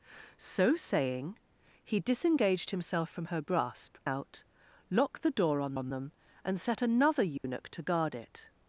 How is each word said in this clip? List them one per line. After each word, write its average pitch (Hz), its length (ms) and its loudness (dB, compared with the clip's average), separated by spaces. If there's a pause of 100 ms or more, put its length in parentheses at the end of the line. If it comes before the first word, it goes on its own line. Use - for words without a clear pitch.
(360)
So 208 380 2
saying, 139 640 -2 (460)
he 214 160 0
disengaged 240 720 2
himself 175 400 -2
from 170 140 -6
her 165 180 -2
grasp 147 640 -2
out, 139 400 -4 (460)
locked 196 320 0
the 320 100 2
door 156 300 2
on 135 160 -2
on 131 160 -4
them 135 220 -6 (300)
and 190 160 -2
set 233 220 -2
another 247 420 4
eunuch 139 460 -4
to - 140 -10
guard 165 320 0
it. - 360 -12 (180)